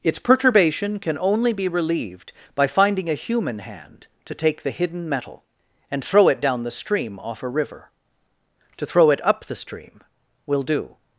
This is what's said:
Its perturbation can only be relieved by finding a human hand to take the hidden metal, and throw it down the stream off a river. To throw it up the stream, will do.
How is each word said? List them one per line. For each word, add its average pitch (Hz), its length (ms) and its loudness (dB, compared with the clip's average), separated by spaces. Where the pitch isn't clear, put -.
Its 160 160 0
perturbation 208 800 2
can 160 180 -4
only 220 360 0
be 190 140 -4
relieved 160 680 -4
by 139 120 2
finding 196 420 2
a 160 40 0
human 147 460 -2
hand 101 500 -16
to - 100 -10
take 156 280 0
the 139 80 -2
hidden 170 380 -4
metal, 127 360 -6
and 139 140 -4
throw 196 240 6
it 135 120 2
down 127 240 0
the 120 60 -4
stream 117 480 -4
off 110 240 -8
a 127 60 -6
river. 123 420 -6
To 143 80 -4
throw 165 240 6
it 139 140 2
up - 220 -2
the 120 100 -6
stream, - 440 -10
will 143 160 -2
do. 127 340 -2